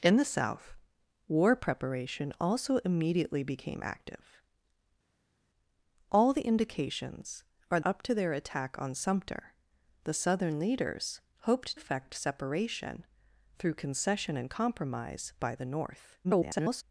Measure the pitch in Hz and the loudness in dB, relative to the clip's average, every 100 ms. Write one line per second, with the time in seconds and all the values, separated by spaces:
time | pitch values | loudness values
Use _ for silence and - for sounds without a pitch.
0 | 175 226 285 - 113 - - - - _ | 8 6 4 0 0 -2 -12 -20 -20 _
1 | _ _ - 156 190 254 - 131 131 131 | _ _ -2 4 4 4 0 -2 -2 -4
2 | 127 - 143 - 170 240 - 262 185 170 | -6 -6 -6 -2 0 0 2 0 2 2
3 | 160 170 156 143 139 135 - - - - | 2 2 2 -2 -2 -4 -6 -6 -8 -8
4 | - - - - _ _ _ _ _ _ | -12 -16 -18 -20 _ _ _ _ _ _
5 | _ _ _ _ _ _ _ _ _ _ | _ _ _ _ _ _ _ _ _ _
6 | _ 202 247 269 - 226 220 - 139 - | _ 6 6 4 2 2 2 -2 -4 -4
7 | 127 - - - _ _ _ 175 185 196 | -8 -10 -14 -14 _ _ _ 2 2 -2
8 | - 214 180 139 - 143 131 - 135 131 | 0 0 2 -2 -4 -6 -6 -6 -6 -2
9 | - 190 - - - _ _ _ _ _ | 0 0 0 -10 -10 _ _ _ _ _
10 | - 156 175 185 175 151 185 254 - - | -6 0 2 2 2 0 0 0 -2 -4
11 | - - _ _ - 254 - - - 135 | -8 -10 _ _ 2 2 0 -12 -4 -6
12 | - - 143 139 135 156 226 - - - | -4 -6 -6 -4 -4 -2 -2 -4 -8 -10
13 | - _ _ _ _ - 180 151 143 135 | -16 _ _ _ _ -2 -2 -2 -4 -2
14 | - 202 - 143 127 - 240 - 139 120 | 0 0 -2 -4 -4 -2 -2 -2 -6 -4
15 | 120 - - - 123 120 127 151 147 - | -6 -10 -12 -6 -6 -4 -6 -4 -6 -10
16 | - - 185 196 - - 175 254 - | -20 -4 4 4 4 0 0 -2 -8